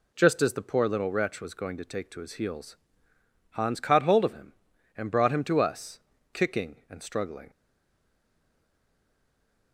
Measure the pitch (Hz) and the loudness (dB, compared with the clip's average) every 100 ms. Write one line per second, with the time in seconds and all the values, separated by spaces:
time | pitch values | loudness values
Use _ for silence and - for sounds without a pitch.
0 | _ - 170 - 135 - - 131 113 104 | _ 4 4 6 0 0 -4 0 0 0
1 | 95 101 104 - 90 - 95 87 87 101 | -2 -2 -2 -6 -14 -8 -8 -8 -8 -8
2 | 87 - 82 - 104 78 - - _ _ | -8 -12 -12 -6 -6 -6 -12 -20 _ _
3 | _ _ _ _ _ - 113 120 - 147 | _ _ _ _ _ -4 -2 -2 4 4
4 | 143 214 170 - - _ _ _ _ - | 6 4 4 -4 -20 _ _ _ _ -10
5 | 107 117 120 147 139 160 92 - - - | 0 4 4 2 2 2 2 -2 -16 -18
6 | _ _ _ - 180 113 82 73 _ 87 | _ _ _ -2 0 0 -6 -14 _ -18
7 | - 110 95 69 - _ _ _ _ _ | -6 -6 -6 -10 -16 _ _ _ _ _
8 | _ _ _ _ _ _ _ _ _ _ | _ _ _ _ _ _ _ _ _ _
9 | _ _ _ _ _ _ _ | _ _ _ _ _ _ _